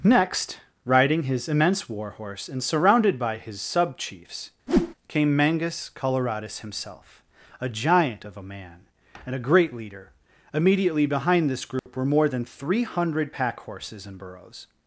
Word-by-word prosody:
Next, 190 -3 +3 0.3
riding 135 +5 +4
his 130 -3 -3
immense 165 +6 +2
war 105 -2 -8
horse 100 -2 -10
and 130 -1 -6
surrounded 190 - +4
by 115 -3 -2
his 110 -3 -11
sub 175 +6 0
chiefs, - - -9 0.6
came 150 -2 +2
Mangus 160 +2 +1
Coloradus 120 -5 -3
himself 105 -2 -11 0.4
a 130 0 -4
giant 130 - +2
of 105 0 -15
a 100 - -13
man 95 -2 -15 0.4
and 130 - -7
a 130 - -4
great 160 +4 +4
leader. 100 -4 -13 0.4
Immediately 170 -2 +3
behind 150 +2 +2
this 130 - -4
group 125 0 -8
were 130 0 -2
more 150 +1 +3
than 125 -2 -4
three 180 - -2
hundred 165 -7 -2
pack - - -3
horses 105 -2 -12
and 95 -1 -14
burros. 90 -1 -16
130 Hz, 155 wpm, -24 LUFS, 110-165 Hz, 0.6 s, riding